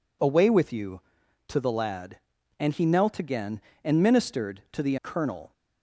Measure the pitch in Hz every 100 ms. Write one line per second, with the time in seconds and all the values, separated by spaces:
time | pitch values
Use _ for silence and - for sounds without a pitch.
0 | _ _ 143 151 208 214 147 117 101 92
1 | _ _ _ _ - 147 127 113 110 92
2 | 92 - _ _ _ _ 151 147 165 170
3 | 214 - 151 127 101 107 _ _ 156 156
4 | 202 247 - 131 101 98 _ - 139 131
5 | - 175 143 90 - _ _ _